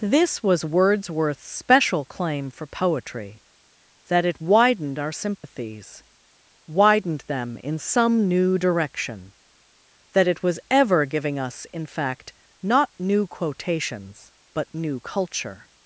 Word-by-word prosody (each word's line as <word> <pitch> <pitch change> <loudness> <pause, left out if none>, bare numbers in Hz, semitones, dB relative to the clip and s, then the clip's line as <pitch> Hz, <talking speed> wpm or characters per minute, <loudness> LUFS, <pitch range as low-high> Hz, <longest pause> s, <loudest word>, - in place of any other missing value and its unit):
This 290 +12 +2
was 185 -6 +2
Wordsworth's 170 -4 +1
special 250 - +3
claim 145 -3 -5
for 145 +5 -12
poetry, 125 - -4 0.6
that 175 0 +2
it 175 -2 -2
widened 190 - +4
our 150 +1 -4
sympathies, 135 - -9 0.6
widened 185 -3 +3
them 120 -5 -5
in 150 +4 -4
some 230 +5 +2
new 185 +1 +2
direction, 145 - -2 0.8
that 190 -1 +5
it 180 -2 0
was 175 -2 0
ever 235 - +5
giving 145 0 -3
us, 130 -2 -7
in 160 -2 -7
fact, 135 -4 -6 0.3
not 255 +8 +3
new 200 +2 0
quotations, 150 - -6 0.2
but - - -5
new 155 -6 -5
culture.' 185 - -5
165 Hz, 120 wpm, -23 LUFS, 140-195 Hz, 0.8 s, that